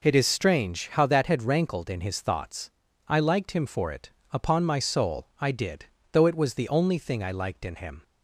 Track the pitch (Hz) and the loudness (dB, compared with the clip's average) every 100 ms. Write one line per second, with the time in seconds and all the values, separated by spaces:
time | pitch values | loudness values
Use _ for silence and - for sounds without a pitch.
0 | 151 135 123 - 196 165 98 87 - - | 4 4 2 2 4 4 0 -6 -4 0
1 | 139 139 135 156 113 147 165 92 85 92 | 4 4 2 0 2 0 0 -4 -6 -6
2 | 98 - - 82 - - - _ _ _ | -6 -4 -4 -4 -6 -12 -14 _ _ _
3 | - 151 156 196 190 180 139 - 85 71 | -2 0 2 0 -2 -4 -4 -4 -4 -6
4 | - _ _ 135 - 160 170 139 - 147 | -16 _ _ -4 0 2 2 0 -2 0
5 | 98 73 - _ 139 123 98 73 - _ | -2 -4 -10 _ -6 -4 -6 -8 -18 _
6 | _ 160 170 165 139 - 117 151 180 180 | _ 4 6 4 -2 -2 0 2 2 0
7 | - 120 92 95 95 - 92 85 85 73 | -2 -4 -4 -4 -6 -6 -10 -10 -12 -14
8 | _ _ | _ _